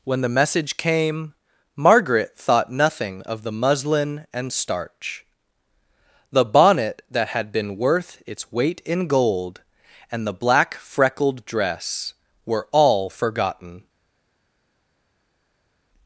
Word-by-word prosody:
When 130 -1 -2
the 125 - 0
message 145 +5 +1
came, 160 -1 -1 0.4
Margaret - - +5
thought 120 0 +1
nothing 130 -9 -1
of 110 -1 -8
the 115 - -6
muslin 145 +5 0
and 125 +1 -6
starch. - - -5 1.1
The - - +4
bonnet - - +5
that - - -1
had 105 - -4
been 105 -2 -4
worth 165 - -1
its 105 - -10
weight 145 +10 -1
in 175 +3 -2
gold, 110 - 0 0.5
and 115 -2 -5
the 105 - -3
black 120 +7 +3
freckled 135 -1 0
dress, - - -4 0.3
were 110 -1 -3
all 140 -11 +4
forgotten. 95 -6 -4
130 Hz, 110 wpm, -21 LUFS, 110-150 Hz, 1.1 s, Margaret